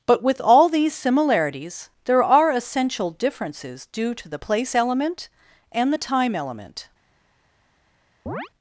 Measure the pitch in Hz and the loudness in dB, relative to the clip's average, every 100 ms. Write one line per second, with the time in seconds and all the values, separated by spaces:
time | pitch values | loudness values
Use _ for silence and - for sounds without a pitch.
0 | - 240 247 262 - 247 330 311 311 - | 2 2 2 0 6 6 6 4 0 -2
1 | 254 262 302 208 151 139 160 - - _ | 0 2 4 2 0 -4 -12 -14 -20 _
2 | - 254 247 277 320 254 - 262 254 - | 0 2 6 4 4 0 -2 -2 -2 -2
3 | 180 165 262 - 170 143 135 127 - - | -6 -2 -4 -4 -10 -10 -14 -14 -12 -6
4 | 233 233 160 147 - 214 254 247 240 254 | -6 -6 -12 -12 -4 -2 0 0 0 -2
5 | 302 359 - _ _ _ _ 233 262 302 | -2 -6 -14 _ _ _ _ -2 -2 -2
6 | - 262 254 190 139 113 92 - - _ | -2 -2 0 -2 -6 -10 -14 -18 -20 _
7 | _ _ _ _ _ _ _ _ _ _ | _ _ _ _ _ _ _ _ _ _
8 | _ _ - 494 427 _ | _ _ -12 -10 -12 _